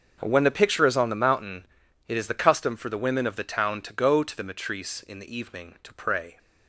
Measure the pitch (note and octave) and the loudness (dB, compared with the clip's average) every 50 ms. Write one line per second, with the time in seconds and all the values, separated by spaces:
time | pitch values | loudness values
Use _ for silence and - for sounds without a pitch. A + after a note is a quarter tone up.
0 | _ _ _ _ - G#2+ A#2+ C#3 C#3+ C#3 C#3 - G#3 G3+ - - D#3+ C3+ B2 C3+ | _ _ _ _ -2 2 4 4 4 4 4 4 2 2 4 4 4 4 6 4
1 | B2 A2+ G#2+ G#2 A#2+ C3 C3+ - G#2 G2+ F#2 F2+ - _ _ _ _ _ _ _ | 2 0 0 2 2 2 2 2 -2 -12 -12 -14 -16 _ _ _ _ _ _ _
2 | _ - A#2+ A2+ G#2 - - - - E3+ D3+ - - C3+ A#2 G#2+ - A#2+ G#2+ G#2 | _ -4 -4 -4 -2 -4 -4 4 6 4 4 6 0 -4 -4 -4 -6 -6 -4 -2
3 | A#2+ C3 C3 C3 B2+ A2+ G2 - G#2 - - A#2 G#2+ G#2 G#2 G#2+ - - G#2+ - | -2 -2 0 0 -2 -2 -4 -4 -8 -4 -2 -2 0 0 -2 -6 -10 -12 -4 0
4 | B2 C3+ D3 D3+ D3+ D3+ - - G2+ F#2+ F#2 - - - G#2+ F#2+ F2 - - - | 2 4 4 4 2 -2 -8 -10 -10 -10 -10 -10 -8 -8 -8 -8 -8 -10 -12 -12
5 | - - G#2 G2 G2+ - A#2 A#2+ A#2 - - F2+ F2 E2 - _ - - - - | -12 -14 -14 -14 -12 -10 -8 -10 -10 -10 -12 -16 -16 -16 -20 _ -20 -20 -18 -6
6 | - A2 G2+ F2+ E2 E2+ - _ _ _ _ _ _ | -2 -2 -2 -2 -2 -8 -18 _ _ _ _ _ _